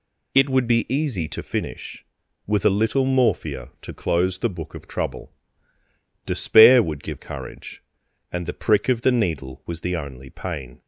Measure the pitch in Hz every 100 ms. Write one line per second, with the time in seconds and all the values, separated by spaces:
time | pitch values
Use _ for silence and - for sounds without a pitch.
0 | _ _ _ - 135 131 120 120 - 139
1 | 156 107 80 - - 110 78 - - -
2 | _ _ _ _ - 104 104 98 110 139
3 | 131 131 120 - 76 67 64 _ - 78
4 | 95 85 92 - 113 90 78 78 - -
5 | 78 64 57 _ _ _ _ _ _ _
6 | _ _ - 87 - 110 113 127 85 76
7 | - 73 - 71 62 - - - _ _
8 | _ _ _ 90 85 - - 107 - 117
9 | - 123 95 80 65 65 - 82 90 87
10 | 71 64 69 - 95 78 64 64